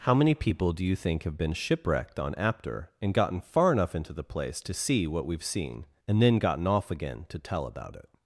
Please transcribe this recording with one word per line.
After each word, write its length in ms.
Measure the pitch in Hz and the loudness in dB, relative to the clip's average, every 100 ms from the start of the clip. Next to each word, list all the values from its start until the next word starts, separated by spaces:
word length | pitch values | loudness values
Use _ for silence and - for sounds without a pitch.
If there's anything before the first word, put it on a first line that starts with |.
How 100 | - | 4
many 180 | 127 151 | 6 6
people 400 | 151 - 85 90 | 4 0 2 0
do 100 | 82 | 2
you 120 | 92 | 0
think 300 | 95 85 82 | 0 0 0
have 120 | - 76 | -2 -2
been 160 | 80 | -2
shipwrecked 640 | - - 165 - 67 62 - | -2 -2 -2 2 0 -2 -6
on 160 | 69 | -6
Aptor 560 | - 107 - 69 53 - _ | -2 -2 -2 -8 -8 -12 _
and 100 | 101 | -2
gotten 260 | 98 98 90 | 2 0 -2
far 320 | - 160 180 | -2 2 4
enough 220 | 123 87 | 4 0
into 200 | 82 78 | -2 -6
the 100 | 78 | -10
place 360 | - 80 65 - | -8 -6 -6 -8
to 120 | - | -10
see 320 | - - 127 | -6 0 0
what 220 | 80 82 69 | 0 -2 -4
we've 160 | 82 | -6
seen, 420 | - 101 71 58 - _ - | -4 -6 -6 -8 -14 _ 0
and 120 | 107 | 6
then 200 | 120 113 | 6 6
gotten 260 | 95 73 | 2 0
off 240 | 90 101 - | 0 0 -2
again 380 | 80 73 57 - | -6 -6 -8 -10
to 80 | 82 | -12
tell 300 | - 87 64 | -6 -6 -6
about 280 | 60 - | -8 -12
it?" 160 | - - _ | -14 -18 _